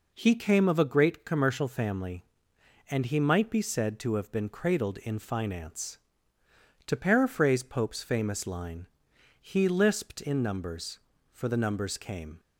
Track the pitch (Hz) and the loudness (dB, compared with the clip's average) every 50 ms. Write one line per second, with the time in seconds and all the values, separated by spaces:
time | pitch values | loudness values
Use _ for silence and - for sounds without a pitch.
0 | _ _ _ - - 226 233 233 - - 202 196 196 185 165 165 156 131 - 143 | _ _ _ 2 4 4 4 4 2 4 4 6 6 4 4 4 2 4 6 4
1 | 147 165 165 - _ - 170 147 135 135 127 - 151 127 - - 113 104 98 95 | 4 4 2 -4 _ -4 0 2 2 2 2 0 -4 -4 -2 -2 -2 -2 -2 -4
2 | 92 90 90 90 _ _ _ _ _ _ _ _ _ _ _ _ _ - 139 135 | -4 -6 -8 -10 _ _ _ _ _ _ _ _ _ _ _ _ _ -6 -4 -4
3 | 127 120 147 151 147 143 156 196 220 220 - 220 202 - - - 110 107 107 - | -2 0 0 0 2 4 4 2 2 2 -2 -2 -2 -2 -2 -2 -2 -2 -4 -4
4 | - 120 107 104 101 - - 110 104 104 - - - 175 185 156 110 101 95 - | -4 -2 -2 -2 -2 -4 -4 -4 -4 -4 -8 -4 -2 0 0 0 0 -2 -4 -6
5 | - 117 110 107 - - 123 113 113 104 92 85 80 76 _ - - - - _ | -6 -6 -6 -6 -6 -6 -4 -4 -2 -4 -6 -6 -10 -12 _ -10 -12 -12 -12 _
6 | _ _ _ _ _ _ _ _ _ _ _ _ _ _ _ _ _ - 147 - | _ _ _ _ _ _ _ _ _ _ _ _ _ _ _ _ _ -6 -6 -2
7 | - 180 214 247 269 254 - - 156 139 131 123 127 _ - 127 113 - - - | 2 4 4 4 4 2 2 2 4 4 4 2 0 _ -2 -2 -2 -2 -4 -12
8 | - - 127 113 107 104 101 - - 101 92 87 87 85 82 85 90 _ _ _ | -4 -2 -2 0 0 -2 -4 -4 -6 -6 -6 -6 -8 -8 -10 -12 -14 _ _ _
9 | _ _ _ _ _ _ _ _ _ - - 190 190 185 180 180 202 214 202 - | _ _ _ _ _ _ _ _ _ -4 0 2 2 2 4 4 4 4 4 0
10 | - _ - - - 147 143 139 120 107 98 95 87 87 82 85 - - - _ | -10 _ -14 -10 -4 -2 0 0 0 0 -2 -4 -4 -6 -8 -8 -10 -12 -14 _
11 | _ _ _ _ _ _ _ - - 120 120 117 117 107 104 98 101 92 - - | _ _ _ _ _ _ _ -6 -4 -2 0 0 0 0 0 -2 -4 -4 -6 -8
12 | - - 101 87 80 78 78 85 _ _ _ | -8 -8 -8 -8 -8 -12 -14 -18 _ _ _